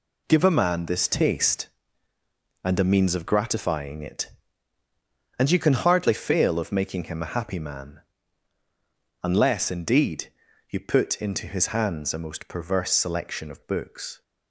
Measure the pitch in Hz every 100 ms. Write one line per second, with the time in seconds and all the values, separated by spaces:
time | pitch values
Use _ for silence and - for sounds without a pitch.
0 | _ _ _ 156 185 156 92 87 85 87
1 | - - 147 78 - - - _ _ _
2 | _ _ _ _ _ _ 95 95 92 98
3 | 95 87 - 104 113 110 - 78 71 76
4 | 73 - - - _ _ _ _ _ _
5 | _ _ _ - 135 175 156 127 175 180
6 | 127 107 - 165 107 85 82 98 95 92
7 | 82 82 82 123 110 90 76 69 69 73
8 | _ _ _ _ _ _ _ _ _ _
9 | _ _ 90 92 135 104 - 87 82 135
10 | 123 76 - _ _ _ _ 95 - 135
11 | - - 104 95 85 98 - 113 107 80
12 | 76 82 80 - - 90 82 95 87 -
13 | 87 85 - - 76 73 _ 95 - -
14 | - - _ _ _